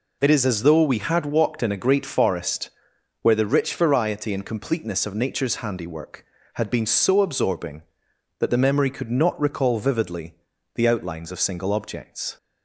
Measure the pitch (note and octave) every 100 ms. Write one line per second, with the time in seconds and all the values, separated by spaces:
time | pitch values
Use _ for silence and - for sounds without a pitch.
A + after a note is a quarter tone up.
0 | _ _ C#3+ D3 B2+ G#2+ B2+ D#3+ D3+ A2+
1 | B2 E3+ D3 D3+ D#3 - A2 G2 A#2 C#3
2 | - - A2 F2+ - - - _ _ _
3 | _ _ A#2 G#2+ G#2+ C#3+ - - E3 C3+
4 | G#2+ G#2 A2 G2 - A2 - - A2+ F#2
5 | G#2 G2+ C3 - B2+ - A2+ F#2 F2 D#2
6 | - - _ _ _ - G#2 A#2+ A2 -
7 | - G3 F#3+ C#3 G2+ E2+ E2 D2 _ _
8 | _ _ _ _ A#2 B2 C3 C#3+ C3+ -
9 | A2+ B2 E3+ - D3 - C3 A#2 B2 A#2
10 | G2 F2 D#2+ _ _ _ _ - A#2 A#2+
11 | F2 D#2+ E2 F2+ - F2 F#2+ G#2 - E2+
12 | - - - - _ _